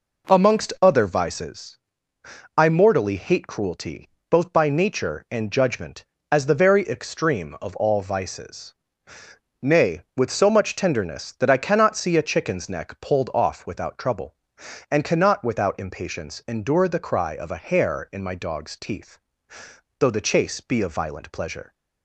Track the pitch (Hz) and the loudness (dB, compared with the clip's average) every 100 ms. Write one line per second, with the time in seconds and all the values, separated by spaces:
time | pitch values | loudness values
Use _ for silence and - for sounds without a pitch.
0 | _ _ - 185 202 220 - - 185 131 | _ _ 4 6 6 4 -2 4 4 6
1 | 101 92 85 - 78 - - _ _ _ | 2 0 -2 -4 -12 -12 -20 _ _ _
2 | _ _ - - - - 160 165 214 165 | _ _ -20 -20 -4 2 4 6 6 6
3 | 104 98 - 175 - - 98 82 90 71 | 2 -2 0 0 0 -6 -4 -4 -10 -12
4 | - _ _ 165 175 165 151 143 202 - | -18 _ _ 2 4 0 2 0 -2 -2
5 | 90 76 _ 120 107 127 131 - 78 - | -6 -6 _ -6 -2 0 0 -2 -12 -14
6 | _ _ _ 147 139 147 185 202 - 113 | _ _ _ 0 2 4 4 4 0 -8
7 | - - 160 117 76 78 101 90 107 104 | -10 -4 -2 -2 -6 -10 -12 -2 0 0
8 | 95 95 92 - - - - _ _ _ | 0 -6 -6 -12 -16 -18 -20 _ _ _
9 | _ - - - _ _ 131 165 110 78 | _ -20 -20 -20 _ _ 2 4 4 0
10 | _ - 127 - 196 220 202 - 185 123 | _ -2 -2 4 4 4 2 -2 0 0
11 | 87 67 - _ - 135 - 214 220 - | -4 -8 -14 _ 2 2 2 2 2 2
12 | 185 165 151 170 - 92 - 87 85 - | 0 0 2 -2 -2 -8 -8 -10 -10 -16
13 | - 143 123 - 92 - - 87 82 - | -2 0 0 0 0 -2 -14 -8 -8 -6
14 | 131 113 65 _ _ _ - - _ 147 | -6 -4 -8 _ _ _ -18 -18 _ -2
15 | 147 165 196 196 117 110 98 - 98 - | 0 2 2 2 -2 0 -2 -2 -10 -10
16 | 87 - 76 - - 113 107 160 185 170 | -10 -10 -12 -14 -8 -6 0 0 0 -2
17 | - 110 82 78 87 85 - 180 104 69 | -4 -2 -2 -6 -8 -10 -2 0 0 -2
18 | - 98 95 90 87 78 76 - - 107 | -8 -10 -8 -8 -6 -8 -10 -14 -10 -10
19 | - _ _ _ _ - - - _ _ | -12 _ _ _ _ -20 -20 -20 _ _
20 | 135 104 - 180 92 - _ 120 92 90 | 0 0 0 0 0 -6 _ -2 -2 -4
21 | 80 73 - - 85 - - _ _ _ | -6 -8 -14 -10 -10 -10 -16 _ _ _